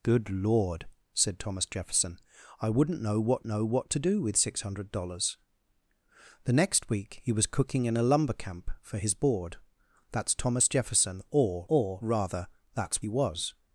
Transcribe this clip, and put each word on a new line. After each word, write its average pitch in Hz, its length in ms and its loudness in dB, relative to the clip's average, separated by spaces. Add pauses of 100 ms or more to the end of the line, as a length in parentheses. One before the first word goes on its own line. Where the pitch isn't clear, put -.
"Good 117 260 4
Lord," 95 580 0 (260)
said - 240 0
Thomas 95 280 -4
Jefferson, - 540 -2 (400)
"I 113 100 0
wouldn't 147 320 2
know 107 180 0
what 113 260 0
know 107 180 -2
what 117 260 -2
to - 80 -2
do 190 220 0
with 107 160 0
six - 240 0
hundred 101 300 -8
dollars!" 90 480 -6 (1040)
The 123 100 0
next 170 360 2
week 101 340 -4
he 117 100 -2
was 107 140 2
cooking 127 380 0
in 117 120 0
a 117 60 2
lumber 139 300 2
camp 87 380 -6 (100)
for - 180 -8
his 107 160 0
board. 98 420 -2 (540)
That's - 240 -2
Thomas 123 340 2
Jefferson 101 640 0
or 92 360 2
or, 101 340 2
rather, 101 460 0 (260)
that's - 280 -2
he 110 80 -4
was. 104 460 -2 (220)